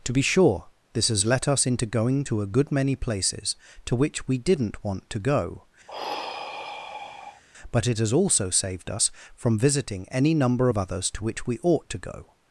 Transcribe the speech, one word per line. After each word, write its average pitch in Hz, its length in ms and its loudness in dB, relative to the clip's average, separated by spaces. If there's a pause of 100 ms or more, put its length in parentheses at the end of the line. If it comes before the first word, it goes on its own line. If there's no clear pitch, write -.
To 123 80 -2
be 127 100 4
sure 127 460 4 (240)
this 113 140 0
has 110 180 2
let 123 220 2
us 139 180 2
into 123 200 0
going 123 400 0
to 113 180 0
a 101 60 -4
good 123 240 2
many 139 240 0
places - 640 -4 (280)
to - 100 0
which 147 320 0
we 131 120 0
didn't 135 440 0
want 98 280 -6
to 110 80 -6
go, 98 480 -2 (2000)
but 120 160 0
it 113 120 -2
has 113 140 0
also 143 380 2
saved 92 400 -4
us - 200 0 (240)
from 117 220 2
visiting 113 520 0
any 143 260 2
number 127 340 4
of 110 120 2
others 92 340 -4
to - 120 -8
which 110 220 -4
we 120 180 -4
ought 175 260 2
to - 100 -8
go. - 380 -14 (140)